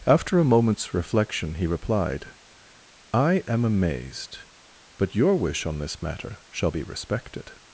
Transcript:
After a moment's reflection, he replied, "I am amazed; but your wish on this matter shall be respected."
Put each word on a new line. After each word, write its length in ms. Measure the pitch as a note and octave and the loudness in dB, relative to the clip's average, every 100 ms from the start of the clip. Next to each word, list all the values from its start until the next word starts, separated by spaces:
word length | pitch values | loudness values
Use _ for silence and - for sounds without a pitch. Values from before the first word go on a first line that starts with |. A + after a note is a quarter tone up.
| - | 4
After 320 | D#3 - F3+ | 2 4 2
a 40 | |
moment's 500 | D3+ A#2 A#2 G#2+ - | 6 6 6 0 -2
reflection, 600 | - - A2 G#2+ - D#2 | -4 0 0 0 -4 -6
he 120 | D#2+ E2+ | -2 -2
replied, 680 | E2 - G#2+ D#2+ C#2 - - - - - - - - - | -2 0 0 0 -4 -10 -20 -20 -20 -20 -20 -20 -20 -2
"I 300 | A2+ D3 F#3 - | 0 2 2 0
am 160 | A#2 | 0
amazed; 760 | A#2 G#2 F2+ C2 C2 - - - - - - - - - | 2 4 2 0 -6 -12 -14 -16 -20 -20 -20 -20 -20 -4
but 180 | F#2+ | -2
your 200 | G2+ D#3+ | 2 2
wish 300 | F#3+ E2+ D2 | 2 0 -2
on 120 | - D2+ | -4 -4
this 240 | D2 - | -6 -6
matter 380 | D#2+ D2+ - - - | -8 -8 -10 -14 -14
shall 220 | - E2+ | -2 -2
be 140 | D#2 | -2
respected." 680 | B1 - - G#2+ - - - - - | -6 -10 -6 -6 -6 -14 -14 -20 -20